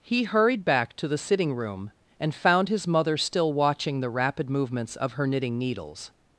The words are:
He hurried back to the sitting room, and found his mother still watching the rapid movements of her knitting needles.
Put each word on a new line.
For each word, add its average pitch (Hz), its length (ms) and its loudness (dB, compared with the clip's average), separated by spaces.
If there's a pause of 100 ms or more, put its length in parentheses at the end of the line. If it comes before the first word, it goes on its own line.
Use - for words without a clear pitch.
He 240 200 0
hurried 220 420 2
back 131 300 2
to - 120 -4
the 143 120 0
sitting 185 340 0
room, 104 380 -4 (260)
and 156 160 -2
found 185 360 4
his 202 180 -2
mother 160 300 2
still 160 340 0
watching 143 480 0
the 127 100 -2
rapid 127 380 -2
movements 127 480 -2
of 127 240 -6
her 139 80 0
knitting 127 300 -2
needles. 98 540 -6 (260)